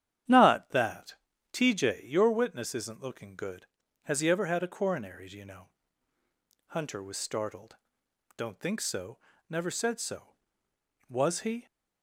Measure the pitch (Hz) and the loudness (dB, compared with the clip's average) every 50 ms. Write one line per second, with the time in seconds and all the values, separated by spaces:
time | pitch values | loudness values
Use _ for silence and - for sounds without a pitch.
0 | _ _ _ _ _ - 247 254 220 151 113 113 - _ - 131 117 104 - - | _ _ _ _ _ 6 8 10 10 10 8 6 -2 _ 0 0 0 0 -2 -10
1 | - - - _ _ _ _ _ _ _ - - 247 254 226 175 151 117 92 - | -16 -20 -20 _ _ _ _ _ _ _ 0 2 4 4 4 4 2 0 0 -2
2 | - 113 139 170 214 233 220 220 247 214 - 120 113 - - 117 104 113 110 - | -8 -2 2 4 4 4 4 2 -2 -2 -4 -8 -8 -6 -6 -6 -8 -8 -12 -10
3 | 135 131 - - 107 101 95 90 104 98 90 90 - _ _ _ _ _ _ _ | -12 -12 -12 -12 -18 -18 -12 -8 -8 -8 -8 -12 -18 _ _ _ _ _ _ _
4 | _ - 147 139 156 160 175 190 208 165 175 175 180 180 - - 202 190 180 147 | _ -4 -2 0 2 2 2 2 2 0 0 -2 -2 -4 -4 -2 0 0 0 -2
5 | 104 92 92 92 95 95 98 101 101 98 95 92 92 _ _ _ _ _ _ _ | -4 -10 -14 -16 -16 -16 -14 -14 -14 -16 -16 -18 -20 _ _ _ _ _ _ _
6 | _ _ _ _ _ _ _ _ _ _ _ _ _ _ - 170 156 131 - 101 | _ _ _ _ _ _ _ _ _ _ _ _ _ _ -8 -8 -8 -6 -10 -10
7 | 98 98 98 - - - - 113 107 104 - 95 107 - - _ _ _ _ _ | -10 -10 -10 -10 -8 -6 -4 -4 -4 -4 -8 -12 -20 -20 -20 _ _ _ _ _
8 | _ _ _ _ _ _ _ - 120 113 95 _ - 165 214 220 - - - 98 | _ _ _ _ _ _ _ -8 -8 -8 -8 _ -6 -6 -4 -4 -6 -6 -6 -6
9 | 90 101 117 _ _ _ _ _ _ _ 165 165 170 175 - - - 233 226 233 | -8 -8 -16 _ _ _ _ _ _ _ -8 -4 -4 -4 -4 -2 -2 -2 -2 -4
10 | - - - - - _ _ _ _ _ _ _ _ _ _ _ _ _ _ _ | -8 -8 -8 -10 -12 _ _ _ _ _ _ _ _ _ _ _ _ _ _ _
11 | _ _ 123 123 139 165 175 - - 226 226 240 - _ _ _ _ _ _ _ | _ _ 0 2 2 2 0 -2 -4 -6 -6 -6 -10 _ _ _ _ _ _ _